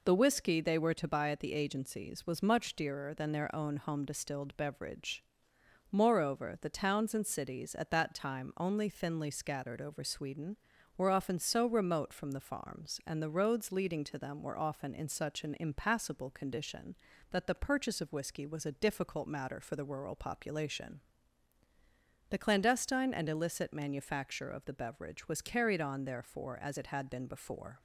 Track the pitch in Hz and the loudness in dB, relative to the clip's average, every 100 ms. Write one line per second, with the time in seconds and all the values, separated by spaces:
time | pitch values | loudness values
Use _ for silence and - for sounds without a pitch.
0 | - 185 277 - - 165 165 160 160 160 | 6 8 8 6 2 2 4 4 4 2
1 | 156 147 147 147 147 151 147 135 135 - | 0 2 2 0 -2 0 0 -2 -4 -6
2 | 80 - - 165 196 233 - - 147 139 | -8 -6 -4 2 4 4 2 -4 -2 -2
3 | 139 156 151 151 151 156 151 143 - 147 | -6 -2 0 0 0 -2 -2 -2 -2 -2
4 | 139 147 - 143 143 - 147 143 76 - | -2 -4 -4 -4 -6 -4 -4 -4 -8 -6
5 | - - _ _ _ _ _ - _ 196 | -6 -8 _ _ _ _ _ -20 _ 6
6 | 226 220 147 135 90 - 151 - 196 208 | 6 6 4 0 -4 -4 -6 0 2 4
7 | 220 226 208 - 135 127 131 - 156 160 | 2 0 0 -2 -2 -4 -6 -4 2 2
8 | 160 - 139 131 131 - 175 208 214 - | 2 -2 -4 -4 -6 -2 0 2 0 0
9 | 170 165 151 - - 139 131 120 143 147 | -2 0 -2 -4 -4 -4 -4 -6 -8 -6
10 | 143 - 139 143 160 214 _ _ - - | -6 -4 -6 -4 -6 -8 _ _ -14 2
11 | 185 190 - 180 - 233 240 226 180 165 | 4 4 4 0 2 4 6 4 4 2
12 | - - 147 135 - - - - 156 - | 0 -6 -6 -6 -6 -8 -8 -12 -8 -8
13 | - 160 156 165 208 233 - 190 190 160 | -4 -2 0 4 4 4 0 0 0 0
14 | 143 143 135 147 135 - 156 - 139 - | -2 -6 -6 -6 -4 0 0 0 -6 -4
15 | 151 - 151 - 151 - 160 143 208 226 | -4 0 -2 -2 -6 -2 -2 0 2 2
16 | - 147 131 - 139 123 - - 175 185 | 0 -6 -8 -6 -4 -4 -6 -8 -12 -14
17 | - - - 185 - - - 285 - - | -18 -20 -4 -2 0 -2 2 2 2 -2
18 | 165 147 - - 143 156 156 139 208 - | -2 -4 -6 -8 -6 -4 -4 2 2 4
19 | 175 156 - 147 131 - - 151 139 135 | -2 -2 -2 -2 -2 -6 -4 -4 -4 -4
20 | 139 - - - - 151 151 - - 143 | -4 -6 -4 -6 -4 -2 -2 -4 -8 -12
21 | _ _ _ _ _ _ _ _ _ _ | _ _ _ _ _ _ _ _ _ _
22 | _ _ _ 196 - 202 220 254 - 262 | _ _ _ -2 4 6 6 4 2 2
23 | 262 - 156 156 170 - 180 151 143 139 | 2 2 0 0 0 -2 -4 -2 -2 -2
24 | - 143 135 - 135 - - 135 120 - | -2 -4 -4 -6 -6 -8 -8 -6 -6 -6
25 | 78 156 - 156 - 240 233 185 147 135 | -10 -10 -6 -4 -2 2 2 2 0 -2
26 | 135 123 - 143 135 120 143 143 127 143 | -2 -4 -6 -8 -6 -6 -6 -6 -4 -4
27 | 131 127 127 - - - - 123 | -4 -6 -6 -8 -8 -8 -8 -12